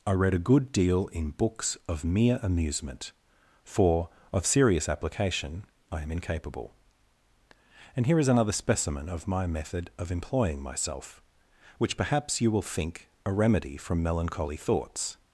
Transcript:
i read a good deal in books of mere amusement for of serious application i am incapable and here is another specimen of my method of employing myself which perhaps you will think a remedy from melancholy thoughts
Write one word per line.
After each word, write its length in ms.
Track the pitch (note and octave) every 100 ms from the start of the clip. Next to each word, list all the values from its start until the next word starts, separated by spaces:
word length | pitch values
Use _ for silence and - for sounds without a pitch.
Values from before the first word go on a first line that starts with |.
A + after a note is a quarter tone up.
i 80 | -
read 200 | F#2+ F#2+
a 60 | F#2
good 320 | F2 C#3+ C3
deal 360 | G2+ F2+ F2+ G2+
in 240 | - D#2
books 460 | - A2+ - - - -
of 160 | D#2+
mere 360 | E2+ F#2+ A#2+ A#2+
amusement 680 | G2 F2 D#2+ C#2 C#2 - - _ _ _ _ _
for 460 | - - F#2 E2 E2+ _ _
of 120 | G2
serious 440 | - C#3 B2+ E2 -
application 760 | D2 D#2+ - G2 - C#2+ E2+ - _ _
i 100 | D#2+
am 100 | D2+
incapable 640 | E2 - D#2+ D2 B1+ A1+ _ _ _ _ _ _ _ _ - _ - -
and 100 | C3 A#2+
here 100 | E3
is 80 | C3
another 240 | A#2+ G#2+
specimen 580 | - - G#2+ - C#2+ D#2
of 180 | E2+ G2
my 180 | F#2
method 460 | F2+ D#2+ D2+ F2+ E2+ -
of 120 | E2+
employing 500 | F2 - C3 G2 C#2
myself 600 | C2+ B1+ - C#2 - - _ _ _ _ - -
which 200 | A#2 -
perhaps 420 | G#2 D3 - -
you 100 | A#2
will 120 | G#2+
think 480 | - - D#2+ - - _ G2+
a 60 |
remedy 440 | G2 A2 F#2+ D2 C#2+
from 260 | - E2+
melancholy 540 | E2 E2 E2+ - D2+ D2+
thoughts 640 | - F#2 A#1 - - - _